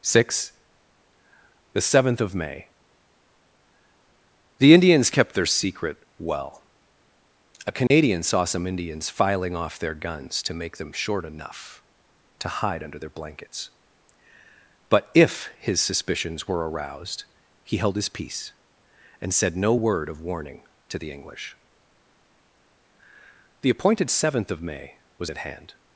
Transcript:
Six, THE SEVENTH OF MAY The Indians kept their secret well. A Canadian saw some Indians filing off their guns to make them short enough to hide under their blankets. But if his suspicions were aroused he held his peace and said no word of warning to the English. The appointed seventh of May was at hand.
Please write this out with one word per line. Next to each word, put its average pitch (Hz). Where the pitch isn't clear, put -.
Six, -
THE 98
SEVENTH 131
OF 98
MAY 76
The 143
Indians 175
kept -
their 92
secret 82
well. 73
A -
Canadian 123
saw 90
some 90
Indians 87
filing 95
off 85
their 80
guns 78
to -
make 85
them 78
short 98
enough -
to -
hide 90
under 78
their 78
blankets. -
But -
if -
his 92
suspicions -
were 85
aroused 73
he -
held 95
his 101
peace -
and 95
said 90
no 101
word 107
of 78
warning 80
to -
the 78
English. 69
The 135
appointed 185
seventh 135
of 82
May 69
was 87
at 76
hand. 73